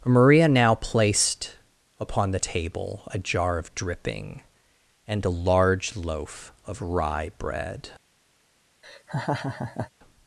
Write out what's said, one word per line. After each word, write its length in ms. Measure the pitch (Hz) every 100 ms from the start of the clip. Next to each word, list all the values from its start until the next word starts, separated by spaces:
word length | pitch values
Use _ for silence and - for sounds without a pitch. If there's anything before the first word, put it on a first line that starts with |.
Maria 420 | 127 123 127 151 165
now 260 | 127 117
placed 840 | 110 - 120 107 104 - - - - _ _ _ _
upon 320 | 107 - 98
the 80 | 95
table 640 | - 90 82 95 98 104 -
a 120 | 107
jar 380 | - 95 87 85
of 180 | -
dripping 680 | - 92 85 - 52 50 - _ _ _ _ _ _
and 200 | - 107
a 40 | 98
large 680 | 87 90 92 92 95 - -
loaf 560 | 82 78 76 - - _
of 160 | - 95
rye 500 | 90 87 76 76 82 _
bread. 520 | - - - - - - _ _ _ _ _ _ _ _ - - _ 139 - 143 135 - - - 107 _ _ _